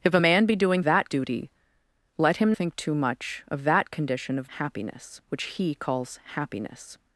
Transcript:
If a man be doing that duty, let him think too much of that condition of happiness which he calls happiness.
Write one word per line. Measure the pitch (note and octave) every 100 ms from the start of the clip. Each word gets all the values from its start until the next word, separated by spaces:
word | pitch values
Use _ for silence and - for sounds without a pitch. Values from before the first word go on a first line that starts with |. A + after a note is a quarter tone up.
If | F3+
a | F3+
man | E3+ F3+ A3
be |
doing | G#3 F#3+ F#3
that | D3+ F3+ -
duty, | C#3 C3 A#2 - _ _ _ _ _ _ -
let | D#3 E3+
him | A3
think | A3 F3
too | - -
much | D3+ C3 A#2+ - - -
of | C#3
that | C#3 F3 -
condition | - C#3+ B2+ - C3+
of | C3 -
happiness | D3 - G#2 - - - _
which | C#3
he | - - F3+
calls | C#3+ - B2+ B2+ - -
happiness. | - C#3+ G#2 G#2+ - - - _